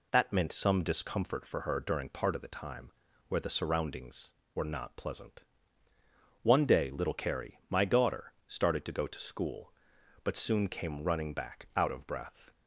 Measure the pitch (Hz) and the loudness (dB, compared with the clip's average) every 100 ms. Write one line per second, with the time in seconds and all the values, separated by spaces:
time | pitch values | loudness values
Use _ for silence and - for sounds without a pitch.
0 | _ 127 - 95 82 - 101 95 82 82 | _ 2 4 2 2 2 4 4 2 0
1 | - 101 92 65 - 73 76 71 - 76 | 0 -4 -4 -6 -6 -6 -2 -4 -2 -2
2 | 69 - 98 82 - - 76 62 65 _ | -4 -2 -2 -2 -8 -10 -10 -10 -14 _
3 | _ _ _ 90 82 - 80 80 80 69 | _ _ _ -2 0 -2 2 2 0 -6
4 | 62 - - _ _ - 76 71 62 - | -12 -14 -14 _ _ -4 -4 -4 -8 -8
5 | 85 - 55 - _ _ _ _ _ _ | -6 -6 -10 -20 _ _ _ _ _ _
6 | _ _ _ _ 110 135 135 92 69 69 | _ _ _ _ 6 6 8 6 4 -2
7 | 87 - 87 67 58 - _ 95 98 123 | -2 -2 -4 -4 -8 -16 _ 2 4 4
8 | 117 67 - _ _ - 90 78 - 80 | 4 -2 -12 _ _ 0 2 2 -2 -4
9 | 71 - - - 80 53 - _ _ _ | -4 -6 -8 -4 -4 -4 -14 _ _ _
10 | _ - - - - 107 98 - 85 73 | _ -6 -4 -2 0 2 0 -2 -4 -2
11 | 80 82 76 73 62 - - - 80 65 | 0 0 -2 -4 -8 -12 -4 0 0 -2
12 | - 67 60 - - _ | -6 -8 -8 -16 -20 _